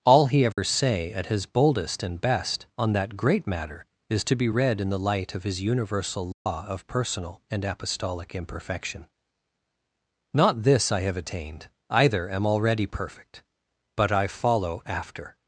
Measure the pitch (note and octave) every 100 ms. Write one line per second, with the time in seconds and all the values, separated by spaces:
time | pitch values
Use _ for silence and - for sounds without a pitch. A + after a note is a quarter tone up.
0 | - C#3 C3+ C#3 A#2+ G#2 F#2 - C3+ G2
1 | E2 F#2+ - G#2+ F2+ B2 D3+ B2 E2 -
2 | F#2 F2 B2 A#2 - - - - A2+ G2+
3 | G2 G2+ A#2 G3 G#2 F2 D#2 D2 - _
4 | _ G#2+ - B2 A#2+ A2 C3+ G#2 G2 G2
5 | G2 G2+ F#2 F#2+ G2 F2+ G2 B2 G#2 G2+
6 | F2+ G2+ F2+ - G2+ D#2+ F#2+ F#2+ - B2
7 | A#2+ - F2 - _ G#2+ G2 F2+ - -
8 | G2 F2 F2 F#2+ F2 F2 - F2+ - E2
9 | D#2 _ _ _ _ _ _ _ _ _
10 | _ _ _ C3 G3+ A#2+ A2+ C3+ - G2+
11 | F#2+ F2+ E2 F#2 D2+ D#2 - _ _ A#2
12 | C#3 G2+ F2+ F#2+ G#2 G#2+ A2+ A2 G2 -
13 | F#2+ - - - _ _ _ _ _ -
14 | G2+ G2+ G2 - A#2+ A2+ F2+ E2 - E2+
15 | - - - _